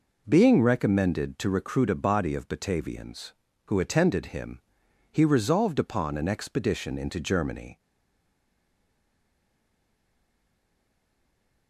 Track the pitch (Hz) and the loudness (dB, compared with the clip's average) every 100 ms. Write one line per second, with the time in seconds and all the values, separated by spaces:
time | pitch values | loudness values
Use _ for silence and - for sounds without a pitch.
0 | _ _ - 151 254 214 120 127 113 98 | _ _ 2 6 8 6 4 4 4 4
1 | 92 78 71 - 104 95 - 139 113 80 | 4 0 -4 -4 -2 -2 -2 0 0 0
2 | 98 104 85 71 - 78 - 85 65 58 | 0 0 0 -4 -6 -8 -4 -4 -4 -12
3 | 57 57 - _ _ _ - 98 85 156 | -14 -16 -20 _ _ _ -4 -2 0 2
4 | 180 85 - 73 60 64 _ _ _ _ | 2 0 -6 -10 -10 -14 _ _ _ _
5 | _ - 156 139 104 175 226 139 - 107 | _ 0 2 2 2 0 0 -2 -4 -4
6 | 78 73 82 107 - 135 104 85 - 67 | -4 -4 -4 -4 -6 -4 -2 -4 -6 -6
7 | 73 87 - 92 71 60 60 - _ _ | -6 -6 -2 -2 -2 -8 -16 -20 _ _
8 | _ _ _ _ _ _ _ _ _ _ | _ _ _ _ _ _ _ _ _ _
9 | _ _ _ _ _ _ _ _ _ _ | _ _ _ _ _ _ _ _ _ _
10 | _ _ _ _ _ _ _ _ _ _ | _ _ _ _ _ _ _ _ _ _
11 | _ _ _ _ _ _ | _ _ _ _ _ _